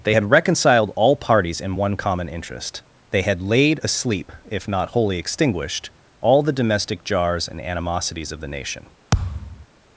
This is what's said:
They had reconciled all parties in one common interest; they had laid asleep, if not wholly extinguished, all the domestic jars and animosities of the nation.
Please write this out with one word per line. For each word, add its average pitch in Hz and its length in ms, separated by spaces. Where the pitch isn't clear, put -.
They 107 120
had 104 180
reconciled 135 640
all 123 200
parties 95 440
in 95 200
one 101 200
common 90 320
interest; 73 540
they 98 100
had 92 180
laid 139 400
asleep, - 520
if 101 220
not 92 220
wholly 101 300
extinguished, 87 720
all 135 220
the 151 80
domestic 110 540
jars 87 420
and - 140
animosities 85 720
of 76 80
the 76 80
nation. - 420